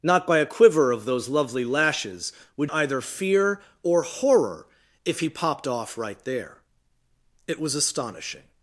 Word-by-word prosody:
Not 180 +2 +4
by 165 -3 +4
a 150 - +3
quiver 160 - +6
of 115 -3 -4
those 125 -1 -2
lovely 130 -4 -1
lashes 130 - 0 0.2
would 145 0 -3
either 145 -3 -1
fear 195 +5 +1 0.2
or 170 -1 +3
horror 425 - +1 0.4
if 170 - -2
he 160 -2 -1
popped 155 -3 -3
off 120 -4 -5
right 110 -3 -8
there. 130 -1 -6 0.9
It - - -5
was 155 -2 -2
astonishing. 150 - -3
150 Hz, 155 wpm, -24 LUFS, 125-175 Hz, 0.9 s, quiver